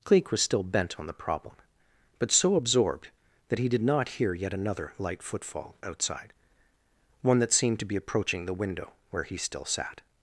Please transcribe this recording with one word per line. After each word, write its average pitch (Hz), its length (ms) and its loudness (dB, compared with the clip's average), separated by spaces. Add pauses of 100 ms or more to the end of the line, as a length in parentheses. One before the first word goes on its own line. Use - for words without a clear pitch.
Cleek - 280 6
was 110 100 0
still 104 220 2
bent 92 360 -2
on 78 80 -8
the 82 60 -10
problem, - 420 -4 (640)
but - 140 0
so 190 240 4
absorbed 117 540 2 (400)
that 113 100 0
he 123 100 0
did 117 140 2
not 131 260 2
hear 101 240 0
yet 92 200 -4
another 95 460 -4
light 90 240 -6
footfall - 600 -8
outside, - 500 -6 (880)
one 127 180 6
that 117 140 2
seemed 113 260 2
to 107 60 -4
be 101 120 -4
approaching 95 480 -2
the 92 80 -4
window 92 400 -6 (180)
where 87 120 -4
he 92 140 -8
still - 280 -8
sat. - 360 -6 (220)